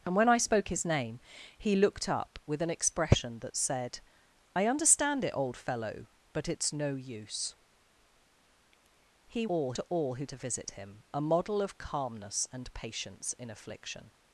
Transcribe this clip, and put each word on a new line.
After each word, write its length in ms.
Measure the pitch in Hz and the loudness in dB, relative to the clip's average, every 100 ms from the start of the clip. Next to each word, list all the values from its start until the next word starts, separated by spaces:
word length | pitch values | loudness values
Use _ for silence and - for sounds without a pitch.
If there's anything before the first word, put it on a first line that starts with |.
And 100 | - | 2
when 140 | 185 226 | 6 8
I 80 | 233 | 6
spoke 320 | - 214 - | 6 4 4
his 160 | 175 | -2
name, 340 | 170 156 113 117 - - - - | 2 0 0 -8 -16 -20 -20 -4
he 180 | 220 | 2
looked 340 | 196 196 - - | 6 6 2 -2
up 300 | 131 - - - | -2 -2 -10 -6
with 140 | 151 | -2
an 100 | 165 | -2
expression 680 | 165 - - 156 - 120 117 | 2 0 2 4 4 2 -10
that 160 | 120 | -6
said, 440 | - - 127 123 - - _ _ _ _ | -2 0 0 -4 -8 -18 _ _ _ _
"I 100 | 175 | 0
understand 580 | 214 285 320 - 294 277 | 2 4 6 6 4 2
it, 100 | 170 | 0
old 200 | - 131 | 0 -2
fellow, 520 | - - 123 107 92 113 _ _ | -4 -6 -4 -4 -8 -14 _ _
but 160 | 156 147 | -6 -4
it's 240 | 156 - | -2 -2
no 220 | 151 147 | 0 -2
use." 600 | 135 131 110 107 - - - _ _ _ _ _ _ _ _ _ _ _ _ _ _ _ _ - | -2 -8 -12 -8 -6 -6 -8 _ _ _ _ _ _ _ _ _ _ _ _ _ _ _ _ -6
He 180 | 240 220 | -4 0
all 260 | 170 131 | 0 0
to 120 | 120 - | -4 -2
all 260 | 175 139 127 | -2 -2 -4
who 100 | 143 | -8
to 180 | 135 | -8
visit 260 | 127 - - | -6 -6 -8
him 320 | - 101 104 - | -12 -16 -16 -8
a 80 | 143 | -4
model 420 | 151 165 185 208 | 2 2 2 -2
of 160 | 196 - | -2 -6
calmness 680 | - 151 127 113 101 - - | -6 -4 -4 -8 -8 -6 -6
and 200 | 131 123 | -8 -12
patience 600 | - 117 - 101 95 - - | -10 -10 -8 -10 -10 -10 -8
in 120 | 120 | -12
affliction. 600 | 107 - 110 - 92 107 _ _ | -12 -14 -12 -12 -12 -16 _ _